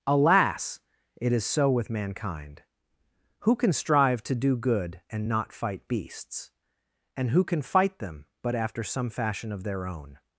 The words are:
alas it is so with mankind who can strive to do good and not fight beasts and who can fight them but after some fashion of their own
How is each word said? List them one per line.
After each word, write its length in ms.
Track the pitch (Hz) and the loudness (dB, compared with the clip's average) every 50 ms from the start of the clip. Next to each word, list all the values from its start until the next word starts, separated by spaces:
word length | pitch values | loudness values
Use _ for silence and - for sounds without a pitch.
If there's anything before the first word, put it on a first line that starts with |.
| _ | _
alas 720 | 143 143 143 143 160 185 196 151 104 - - - - - - _ _ _ _ _ _ _ | 2 4 6 6 6 6 6 4 2 0 -4 -8 -8 -10 -12 _ _ _ _ _ _ _
it 160 | - 120 123 | -2 0 2
is 140 | 120 117 - | 2 2 0
so 240 | - - 151 143 139 | 0 2 2 4 4
with 200 | 127 120 110 - | 4 2 0 -2
mankind 720 | 113 107 104 98 92 - - 101 85 76 73 73 73 - _ _ _ _ _ _ _ _ _ _ _ _ _ _ _ _ | -4 -4 -4 -4 -6 -6 -6 -6 -6 -6 -10 -12 -16 -18 _ _ _ _ _ _ _ _ _ _ _ _ _ _ _ _
who 140 | - 214 247 | 2 2 2
can 180 | - - 208 151 | 4 2 2 2
strive 500 | - - - 151 147 139 127 127 117 _ | 0 0 2 4 4 6 4 2 0 _
to 100 | - 135 | -4 -2
do 220 | 120 127 139 131 | 0 2 2 2
good 460 | 120 113 127 117 104 90 85 87 - _ _ | 2 2 2 2 2 0 -4 -8 -12 _ _
and 200 | - 107 107 | -6 -4 -2
not 240 | 110 113 110 - - | 0 0 -2 -2 -4
fight 360 | - - - 107 101 85 _ | -8 -6 -4 -4 -4 -6 _
beasts 640 | _ 123 107 82 - - - - _ - - - - _ _ _ _ _ _ _ _ _ _ _ _ _ | _ -4 -4 -4 -6 -12 -14 -12 _ -10 -12 -12 -14 _ _ _ _ _ _ _ _ _ _ _ _ _
and 160 | 131 131 120 | -4 -2 2
who 120 | 117 175 185 | 2 2 2
can 180 | - 175 156 | 2 -2 -2
fight 360 | 135 - - 185 196 196 _ | -2 2 2 2 2 2 _
them 280 | _ 110 90 80 76 76 _ _ _ | _ -10 -10 -10 -12 -16 _ _ _
but 140 | - 120 120 | -4 -2 -2
after 280 | 113 113 110 _ - 107 | 0 -2 -2 _ -6 -6
some 260 | - - 139 123 117 | -4 -4 -4 -4 -4
fashion 420 | - - 117 107 101 - - 110 | -4 -4 -4 -2 -4 -4 -6 -8
of 120 | 104 95 92 | -8 -6 -6
their 220 | 104 98 95 92 | -6 -6 -4 -6
own 340 | 92 90 78 71 69 69 - _ _ _ | -6 -8 -8 -10 -14 -18 -20 _ _ _